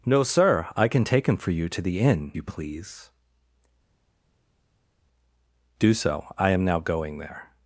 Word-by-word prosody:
"No, 135 +2 +3
sir, 175 +9 +3
I 110 - +4
can 120 +1 +2
take 130 +4 +1
him - - +2
for 95 - -4
you 85 -1 -3
to - - -6
the 90 -1 -3
inn, 80 - +1
you - - -7
please." 75 +1 -12 2.7
"Do 110 - +5
so, 110 - -3
I 95 0 +3
am 95 0 +1
now 85 -2 0
going 80 -2 -5
there." - - -15
95 Hz, 155 wpm, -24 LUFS, 80-125 Hz, 2.7 s, Do